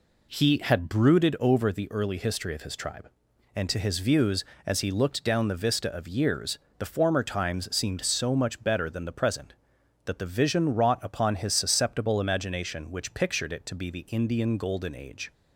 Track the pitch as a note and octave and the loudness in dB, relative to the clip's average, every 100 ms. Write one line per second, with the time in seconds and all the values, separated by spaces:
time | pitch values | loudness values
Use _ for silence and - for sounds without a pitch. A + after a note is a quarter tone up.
0 | _ _ _ - D3 D3 - A2+ F2 G#2+ | _ _ _ 2 2 2 2 2 2 4
1 | A#2 F3 E3 - B2 B2+ A2+ F#2+ G2 G#2 | 6 8 4 2 4 4 2 0 -4 -2
2 | G2+ F#2 A2+ - F2+ D#2 D#2 - - - | -2 -2 -2 -4 -6 -8 -8 -8 -8 -10
3 | - _ _ _ _ G#2 F#2 G#2 G2+ F2+ | -20 _ _ _ _ -4 -2 0 0 0
4 | G2 D#3 A2 F#2+ - - - G2 G2+ F#2+ | 2 4 4 0 -6 -10 -2 -2 0 2
5 | C#3 - - A2+ A2 F2+ A2 - G2 F2 | 0 0 -2 0 0 0 -2 -2 -4 -8
6 | E2+ G2+ D3 D2 A1+ - _ _ G#2 - | -6 0 0 0 -4 -10 _ _ -8 0
7 | D#3+ D3+ A2+ G2+ F2 F2+ F#2 - G#2 F#2 | 2 2 0 -2 0 -2 -2 -2 0 -2
8 | - - B2 C3+ A#2+ - A2 A2 D#2+ F2 | -2 0 0 2 0 -2 -2 0 -2 -4
9 | E2+ - A#2+ E2+ C#2 - _ _ _ _ | -8 -2 -2 -2 -12 -20 _ _ _ _
10 | - - F2+ F#2+ D3 F3 E3 A2+ A#2 B2 | -8 -6 -4 0 2 2 0 2 2 2
11 | - - A2 G#2 G#2+ - G2+ - A#2+ - | -4 0 0 0 0 0 2 0 0 0
12 | A2+ G#2+ G2 F#2+ F#2+ F2+ F2 D#2+ D#2+ F2+ | 0 2 2 0 -2 -4 -6 -8 -8 -8
13 | - - A3 - D#2 E2 - F2 F2+ E2+ | -8 -2 -2 -2 -4 -8 -10 -8 -8 -8
14 | - A2+ A2+ A#2 A2+ A2 F#2 F#2+ F2+ C2 | -4 -2 0 2 0 0 -2 -2 -4 -8
15 | C2+ G1+ - _ _ | -14 -12 -14 _ _